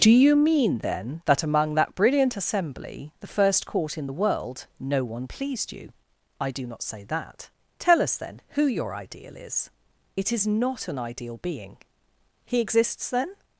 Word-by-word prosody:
"Do 220 - +10
you 265 +6 +9
mean, 290 - +4
then, 140 +11 -5
that 140 0 +5
among 150 0 +2
that 155 - +2
brilliant 255 +3 +4
assembly, 160 -6 -4
the - - -13
first 195 -1 +3
court 155 -1 -3
in 145 - -5
the 135 - -5
world, 140 -7 -2
no 135 -1 -1
one 120 +2 -7
pleased 275 - -4
you?" - - -14 0.4
"I 135 - -2
do 130 -1 -6
not 120 -1 -11
say 105 -2 -6
that." 160 +10 -6 0.3
"Tell 345 -1 +6
us, - - +1
then, - - -11
who 295 +1 +2
your 265 - -2
ideal - - -12
is?" - - -3 0.4
"It 195 +5 -1
is 215 -3 +2
not 235 +4 -1
an 135 - -5
ideal 120 -1 -7
being." 175 +6 -7 0.7
"He 245 -1 0
exists, 230 0 +1
then?" 260 +11 -2
195 Hz, 175 wpm, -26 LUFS, -, 0.7 s, Do